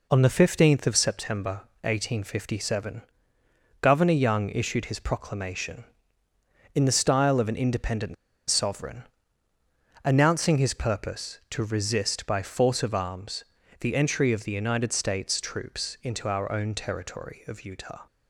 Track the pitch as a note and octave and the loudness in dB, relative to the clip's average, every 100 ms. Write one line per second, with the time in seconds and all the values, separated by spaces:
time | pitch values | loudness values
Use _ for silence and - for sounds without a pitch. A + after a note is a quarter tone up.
0 | _ C3+ B2+ - F3+ - D#3+ C#3 - - | _ 6 6 6 4 8 6 6 4 2
1 | - - - G#2 G2 G2 - _ A2+ A2 | 0 -2 -6 -4 -4 -8 -12 _ -2 -2
2 | - A2+ G2 G#2+ - G#2 - G#2+ G2 A2 | -2 -4 -4 -6 -4 -6 -2 -4 -4 -12
3 | - _ _ _ _ _ _ _ C3 C#3+ | -18 _ _ _ _ _ _ _ 4 6
4 | F3 D#3 A#2+ G#2+ G2 A#2+ - A#2+ - G#2+ | 6 4 4 2 0 -2 -2 -4 -6 -8
5 | - B2 - G#2 F#2 F2+ - - - _ | -4 -4 -6 -8 -6 -8 -10 -12 -18 _
6 | _ _ _ _ _ _ _ - C3+ - | _ _ _ _ _ _ _ 2 2 4
7 | - C3+ C#3 C3 A2 A2 B2+ A#2+ - A#2 | 2 4 4 4 2 0 0 0 -2 -4
8 | A2 - _ _ - - G#2 G2 C#2 A#2 | -4 -10 _ _ -2 0 -2 -4 -12 -12
9 | - _ _ _ _ _ _ _ _ - | -18 _ _ _ _ _ _ _ _ -6
10 | C#3+ C3+ D3+ E3+ - D3 C3 - A#2+ G2+ | 2 6 6 4 2 2 2 0 -2 -2
11 | - - - - _ - G#2+ G#2+ G#2 A2+ | -6 -10 -12 -16 _ -6 -2 -2 0 0
12 | G2+ - - G2+ F#2 - B2+ B2+ A#2 G#2 | -2 -6 -2 -4 -4 2 2 2 -2 -2
13 | F2+ F#2 F#2+ - - _ _ _ A#2+ A#2+ | -4 -8 -12 -14 -14 _ _ _ -2 0
14 | D3 - C3+ A2 A2 G2+ A2 A#2 A2+ - | 0 2 0 0 -2 -4 -2 -2 -2 -2
15 | - F#2+ F#2+ - - - - - - - | -2 -4 -4 -6 -6 -10 -10 -10 -10 -8
16 | C3 G#2+ G#2+ G2 G2+ G#2+ G#2+ G#2 - F#2 | -8 -6 -4 -4 -2 -2 -2 -4 -6 -8
17 | F2 - - - - G#2+ G2 F#2 - - | -8 -12 -12 -14 -14 -12 -14 -14 -14 -16
18 | - _ | -18 _